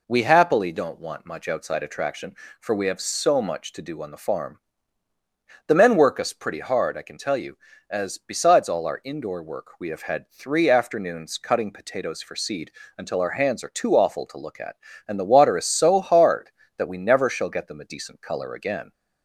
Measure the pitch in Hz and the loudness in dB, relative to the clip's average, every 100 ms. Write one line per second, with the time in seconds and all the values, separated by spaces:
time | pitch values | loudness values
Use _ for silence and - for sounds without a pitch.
0 | - 120 113 165 170 123 92 85 85 80 | 0 0 6 6 6 2 0 -4 -6 -8
1 | 80 76 85 80 - 80 - 78 76 - | -12 -12 -12 -10 -6 -6 -4 -6 -4 -6
2 | 76 - - - - - - 104 95 95 | -6 -6 -14 -16 -20 -14 -4 0 0 -2
3 | - - 160 143 98 76 - - 82 78 | -6 -2 2 2 0 -6 -10 -14 -12 -12
4 | 76 73 - 95 65 - _ _ _ _ | -12 -8 -4 -4 -4 -14 _ _ _ _
5 | _ _ _ _ _ - - 156 233 196 | _ _ _ _ _ -20 2 6 8 8
6 | 139 - - - 123 78 - 123 82 76 | 4 4 -8 -6 -8 -8 -2 0 0 -4
7 | - 76 139 135 71 65 _ - _ 104 | -14 -10 -4 -4 -6 -14 _ -20 _ -6
8 | 98 - - 104 170 170 - 85 80 71 | -6 -10 -10 0 4 4 4 -4 -4 -6
9 | 135 151 110 90 80 67 - - 87 78 | -10 -8 -8 -8 -10 -14 -14 -12 -10 -8
10 | - 78 - _ 127 156 160 123 120 113 | -6 -6 -8 _ -4 0 4 4 2 -6
11 | 90 85 80 - - 120 104 98 - 101 | -6 -8 -10 -12 -2 -2 -2 -10 -12 -8
12 | 85 78 - - - 98 73 - - - | -8 -10 -12 -10 -6 -6 -8 -16 -20 -16
13 | 95 92 87 - 139 113 - - 240 139 | -6 -2 -2 -2 -6 -6 -10 -8 2 4
14 | 101 - - 71 76 - - - - - | 4 0 -10 -12 -14 -12 -14 -14 -20 -20
15 | - 101 95 135 139 87 - - 160 190 | -10 -6 4 6 8 4 -2 2 4 4
16 | 185 170 151 76 - _ _ - 92 90 | 4 6 6 4 -6 _ _ -8 -6 -4
17 | 98 131 127 - 90 87 - 76 71 73 | 2 2 2 -2 -4 -4 -8 -18 -14 -14
18 | - - - 73 64 60 98 95 53 _ | -14 -16 -8 -8 -6 -8 -6 -8 -10 _
19 | _ _ | _ _